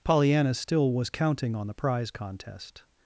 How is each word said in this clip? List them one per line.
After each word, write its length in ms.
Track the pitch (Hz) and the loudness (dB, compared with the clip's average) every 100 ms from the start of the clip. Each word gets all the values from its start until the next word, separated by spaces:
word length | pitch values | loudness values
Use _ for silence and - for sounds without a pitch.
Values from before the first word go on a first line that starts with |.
Pollyanna 500 | - 156 143 151 139 | 4 4 6 4 2
still 380 | 123 - 160 135 | 0 0 2 2
was 180 | 123 120 | 2 -2
counting 460 | - 160 139 120 | -2 0 0 -2
on 120 | 110 104 | -4 -6
the 60 | |
prize 380 | - 139 123 113 | -4 -2 -2 -4
contest. 720 | - 101 95 - 95 - - _ _ | -8 -10 -10 -12 -14 -18 -20 _ _